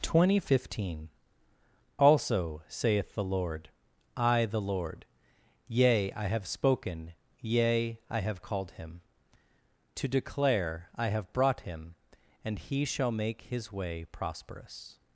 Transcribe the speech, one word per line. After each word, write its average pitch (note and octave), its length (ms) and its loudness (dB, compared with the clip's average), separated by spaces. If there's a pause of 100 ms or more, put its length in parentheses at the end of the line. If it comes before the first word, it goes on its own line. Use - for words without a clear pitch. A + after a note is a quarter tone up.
Twenty F#3 380 4
fifteen F#2 680 -2 (880)
Also, G2+ 680 4
saith G#2 460 0
the G#2 100 -2
Lord; F2+ 460 -2 (480)
I A#2+ 300 2
the G#2+ 120 -2
Lord, F#2 460 -4 (640)
yea, A2+ 460 4
I G#2+ 120 -4
have G2 220 -2
spoken; E2+ 680 -2 (260)
yea, A#2 600 2 (100)
I A2+ 120 -2
have G2 200 -4
called G2 300 -4
him E2+ 300 -12 (920)
to - 140 -4
declare, A#2 880 0
I A#2 140 -2
have G#2 240 -2
brought C3 280 0
him, E2 340 -10 (480)
and A2 140 -4
he C#3 260 -4
shall C3+ 280 -2
make A2 320 -4
his A#2+ 280 -8
way E2+ 340 -4
prosperous. - 920 -10 (180)